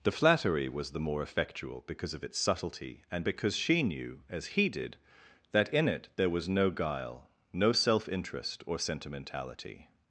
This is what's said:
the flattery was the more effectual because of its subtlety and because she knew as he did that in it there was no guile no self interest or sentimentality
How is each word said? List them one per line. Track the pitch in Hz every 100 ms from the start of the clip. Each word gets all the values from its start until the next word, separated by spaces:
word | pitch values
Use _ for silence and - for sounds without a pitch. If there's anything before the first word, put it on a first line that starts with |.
the | 104
flattery | - 156 165 107 76 65
was | 67 71
the | 76
more | 78 73
effectual | 71 - 80 - 65 64
because | - 78 87
of | 78
its | - -
subtlety | - 92 87 - 67 57 _
and | 90
because | 85 - 107
she | - - 170
knew | 123 69 62 64 -
as | 85 - -
he | 202
did | 78 62 - _ - - _ _
that | 104 104
in | 147 156
it | 73 -
there | - 92
was | 85 82
no | 95 95
guile | 87 80 69 62 62 - _ _
no | 87 104
self | 117 - 110 -
interest | 92 85 65 - -
or | - 80
sentimentality | - 78 73 71 67 71 64 60 - 50 - _ _